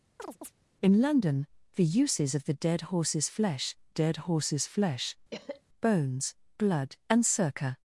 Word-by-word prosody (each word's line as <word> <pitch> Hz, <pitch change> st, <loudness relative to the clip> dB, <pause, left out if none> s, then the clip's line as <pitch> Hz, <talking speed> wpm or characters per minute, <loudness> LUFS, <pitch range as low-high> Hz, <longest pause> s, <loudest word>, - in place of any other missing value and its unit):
In 200 Hz, +3 st, +7 dB
London 195 Hz, -, +2 dB, 0.3 s
the 185 Hz, -, +4 dB
uses 170 Hz, -, +2 dB
of 145 Hz, -2 st, -3 dB
the 155 Hz, -, -1 dB
dead 165 Hz, +2 st, -2 dB
horse's 165 Hz, -4 st, +1 dB
flesh 195 Hz, -, -2 dB
dead 160 Hz, -1 st, -2 dB
horse's 155 Hz, -4 st, 0 dB
flesh, 175 Hz, -, -2 dB, 0.7 s
bones, 145 Hz, -, +1 dB, 0.2 s
blood, 165 Hz, -11 st, -1 dB
and 230 Hz, +1 st, +5 dB
circa. 135 Hz, -, +1 dB
165 Hz, 120 wpm, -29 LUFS, 145-205 Hz, 0.7 s, In